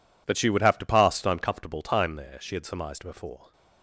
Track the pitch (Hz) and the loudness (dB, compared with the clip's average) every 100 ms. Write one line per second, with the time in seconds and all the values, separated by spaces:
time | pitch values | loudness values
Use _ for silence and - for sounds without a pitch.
0 | _ _ - 104 117 101 107 - - 113 | _ _ -4 0 2 4 4 4 2 6
1 | 95 - 98 87 - - 80 78 - 110 | 6 4 0 0 -2 -6 -8 -10 -2 0
2 | 87 76 67 67 - - - 92 78 73 | 0 -4 -14 -16 -8 -8 -8 -8 -8 -10
3 | 90 - 82 64 - _ _ _ | -14 -12 -14 -14 -20 _ _ _